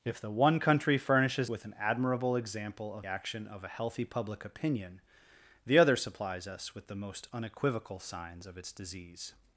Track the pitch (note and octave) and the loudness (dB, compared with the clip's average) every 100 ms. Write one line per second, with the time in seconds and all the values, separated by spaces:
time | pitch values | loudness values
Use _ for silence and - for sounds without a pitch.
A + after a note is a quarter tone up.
0 | B2 - G#2+ G#2+ D3 D#3+ - D3 - C#3 | -6 -6 -6 4 6 6 6 4 6 2
1 | - C3+ C3 C3 A#2 A2+ G#2+ G#2+ G#2 A#2 | 6 4 4 0 -2 -4 -8 -4 0 2
2 | B2+ B2+ B2+ C3+ A2 G#2+ G#2 - G#2+ G#2 | 2 2 2 0 -2 -6 -8 -8 -8 -8
3 | G2 F#2+ - A2+ G#2 G2+ F#2 - A#2 - | -6 -6 -6 -8 -10 -10 -10 -4 -4 -4
4 | A#2 B2 G#2 G#2 G#2 - D#3 B2 F#2 F#2+ | -4 -4 -4 -8 -10 -4 -2 -2 -4 -14
5 | _ _ - - - - - D3 D#3 A#2+ | _ _ -20 -20 -20 -18 4 8 8 6
6 | - - G2+ F#2 G2 F#2 - G#2 - G2+ | 0 -6 -6 -6 -8 -10 -10 -12 -10 -8
7 | G2+ F#2+ - A#2+ A2+ - C#3+ A2+ - F#2+ | -8 -10 -10 -8 -8 0 0 0 -6 -12
8 | - F2+ E2+ F2 F#2+ F2+ - - F#2 F#2+ | -10 -10 -10 -12 -12 -12 -12 -10 -10 -10
9 | F2 F2 - - _ | -14 -14 -14 -16 _